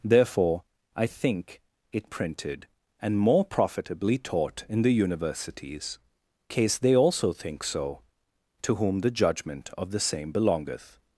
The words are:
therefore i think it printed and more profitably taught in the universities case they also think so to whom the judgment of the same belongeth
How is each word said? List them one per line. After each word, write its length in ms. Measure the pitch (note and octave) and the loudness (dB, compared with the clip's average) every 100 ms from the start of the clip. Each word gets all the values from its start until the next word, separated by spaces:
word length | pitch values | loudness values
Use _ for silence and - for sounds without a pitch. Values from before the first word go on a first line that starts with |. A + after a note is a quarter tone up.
therefore 600 | G#2+ A#2 A#2+ - F2 E2+ _ _ _ | 8 6 6 2 0 0 _ _ _
i 120 | - A2+ | -4 -4
think 540 | - C#3+ F#2 - - _ _ _ | 0 -2 -2 -8 -20 _ _ _
it 200 | G#2+ | -8
printed 640 | - - F2+ D#2 D2+ C2+ - _ _ _ | -8 -6 -6 -4 -10 -10 -14 _ _ _
and 180 | G#2+ G#2 | -2 2
more 260 | G#2 E3+ | 4 4
profitably 720 | G3 - - - - E2+ G2+ B2+ | 2 0 0 0 -8 -4 0 -2
taught 460 | - F2 D#2 - - | -2 -2 -2 -4 -4
in 140 | A2 | 0
the 100 | A#2+ | 2
universities 1040 | A#2 F#2+ E2 D#2+ C#2 - - C#2 D2 - - _ _ _ _ _ | 4 2 0 -4 -6 -12 -12 -12 -12 -12 -14 _ _ _ _ _
case 300 | - A2 - | 0 0 2
they 180 | B2+ | 4
also 380 | B2+ D#3 - G2+ | 6 4 2 -2
think 300 | E2+ E2+ D2+ | -2 -10 -8
so 380 | - E2 C#2+ C#2+ _ _ _ _ _ _ | -6 -4 -6 -8 _ _ _ _ _ _
to 140 | - | -4
whom 240 | G2+ G#2 F#2+ | 0 0 2
the 120 | A#2+ | -2
judgment 600 | A2+ F#2 E2 D#2+ C#2 - - | 2 0 0 -8 -12 -12 -10
of 140 | F#2 | -8
the 100 | G#2 | -4
same 300 | - D2+ D#2 | -4 -4 -4
belongeth 680 | F2 G#2+ E2 C#2+ B1 - _ _ | 0 2 0 -2 -12 -14 _ _